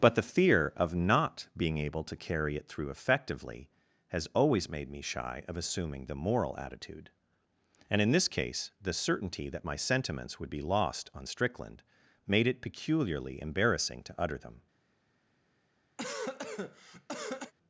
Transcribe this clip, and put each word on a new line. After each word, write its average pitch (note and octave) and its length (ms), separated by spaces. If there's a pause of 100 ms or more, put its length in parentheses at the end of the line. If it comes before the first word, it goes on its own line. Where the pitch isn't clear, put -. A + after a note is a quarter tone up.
But A#2 140
the A2 80
fear G#2+ 520
of E2+ 200
not G#2+ 600
being D#2+ 220
able D2+ 280
to - 100
carry D#2 420
it D2 100
through D2 220
effectively C2+ 800 (380)
has E2+ 260
always B2+ 340
made C#2+ 220
me C#2+ 120
shy B1 460
of E2 100
assuming D#2 480
the C#2+ 100
moral E2 420
attitude; D2 540 (760)
and G#2 140
in G#2 80
this E3+ 180
case - 440 (100)
the F#2+ 120
certainty F2 540
that C#2 160
my D2+ 120
sentiments E2+ 640
would - 100
be C#2+ 140
lost F2 500
on C2+ 140
Strickland A#1+ 560 (420)
made G#2+ 220
it B2 160
peculiarly E2+ 760
embarrassing D#2 600
to - 160
utter D2+ 220
them. A#1 220 (3000)